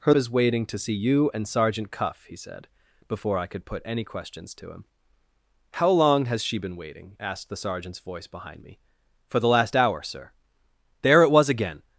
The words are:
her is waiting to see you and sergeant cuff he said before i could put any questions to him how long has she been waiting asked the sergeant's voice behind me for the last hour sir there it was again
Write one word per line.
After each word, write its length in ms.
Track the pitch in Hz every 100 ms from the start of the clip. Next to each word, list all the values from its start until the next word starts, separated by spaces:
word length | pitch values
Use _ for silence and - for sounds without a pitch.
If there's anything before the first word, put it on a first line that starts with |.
her 140 | -
is 160 | 143 120
waiting 360 | 123 120 117 110
to 120 | 104
see 160 | -
you 380 | 104 113 139 113
and 140 | 110 104
sergeant 420 | 120 113 110 101
cuff 360 | - 92 - -
he 80 | 85
said 320 | - 50 - _ _ _ _
before 300 | 110 107 95
i 80 | 87
could 180 | 95
put 180 | - 95 110
any 180 | 117
questions 500 | 110 92 - - 87 -
to 160 | 87
him 120 | 85 101 _ _ _ _ _ _ _ _
how 160 | - 180
long 360 | 180 151 143 127
has 180 | 113
she 140 | - 110
been 180 | 92 87
waiting 400 | 78 85 90 101
asked 320 | 104 95 -
the 60 | 98
sergeant's 420 | 101 90 90 87
voice 280 | - 87 -
behind 360 | 90 85 82
me 160 | - - _ _ _ _ _
for 100 | 123
the 160 | 117
last 220 | 120 113 131
hour 240 | 120 80
sir 300 | - 69 - _ _ _ _ _ _ _
there 180 | 131 156
it 80 | 160
was 180 | 151 139
again 360 | 117 95 73 _